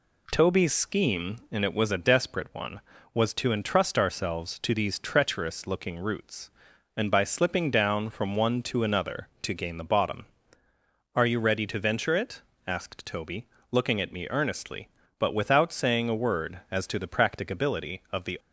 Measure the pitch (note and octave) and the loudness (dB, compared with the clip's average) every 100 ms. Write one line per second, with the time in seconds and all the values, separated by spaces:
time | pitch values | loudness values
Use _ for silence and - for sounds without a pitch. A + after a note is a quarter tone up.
0 | _ _ - - E3+ F#3 E3+ - - G3 | _ _ -4 4 6 6 4 2 0 0
1 | E3 F2+ F2+ A2+ - G#2+ G2+ G#2+ A2 F#2+ | 2 0 -2 -8 -6 -2 0 2 0 2
2 | G#2 B2+ - F#2 - - - - _ - | 4 4 4 -6 -8 -10 -10 -12 _ -20
3 | _ A#2 A2+ - B2+ G#2+ - F#3 F#2+ - | _ 2 2 2 0 0 2 2 2 2
4 | F#2+ - F2+ E2 E2 - - A2 G#2 - | 0 0 -4 -4 -6 -6 -2 0 0 -4
5 | - D3 C#3 - E2 - - F#2+ - E2+ | 0 2 2 -2 -6 -6 -6 -6 -6 -6
6 | G2+ G2+ _ - - _ - _ _ - | -6 -6 _ -16 -16 _ -20 _ _ -4
7 | G#2+ G2 G2+ - F3 F#3 D#3+ A#2 G#2 G#2 | 2 2 2 0 0 2 2 2 2 0
8 | G#2+ - G2 G2+ A2+ B2 - B2 A2 G2+ | -2 -4 -2 2 2 0 -2 0 2 0
9 | F2+ - - _ - F2 E2+ E2+ E2 G#2 | 0 -8 -12 _ -8 -6 -6 -8 2 2
10 | F2 - A2+ _ _ _ _ _ _ _ | 4 -4 -14 _ _ _ _ _ _ _
11 | _ - A#2+ A#2+ A2 A2 G#2+ G#2+ G#2+ A2 | _ 2 2 2 2 0 -2 -2 0 0
12 | - E3+ B3 - _ _ - F2+ - - | 0 0 -2 -10 _ _ -6 -6 -6 -16
13 | - F2 D#2+ E2+ - _ _ B2 - G#2+ | -10 -8 -6 -10 -10 _ _ 0 2 0
14 | F#2 F2+ - C3+ C#3+ - - - - _ | -2 -6 -6 -2 -2 -4 -10 -12 -14 _
15 | _ _ F#2+ G#2 G#2 C#3 E3 - C3 A#2 | _ _ 0 0 4 4 4 0 0 2
16 | A#2 A2 A#2+ F2 D#2+ F#2 _ F#2+ - G#2 | 0 0 0 0 -4 -10 _ -4 -2 -6
17 | F#2 - A2+ - - F#2+ C#3+ F#2 D2+ F#2 | -4 2 2 0 -6 -2 -2 -2 -6 -12
18 | _ F#2+ F#2 F2+ _ | _ -6 -6 -10 _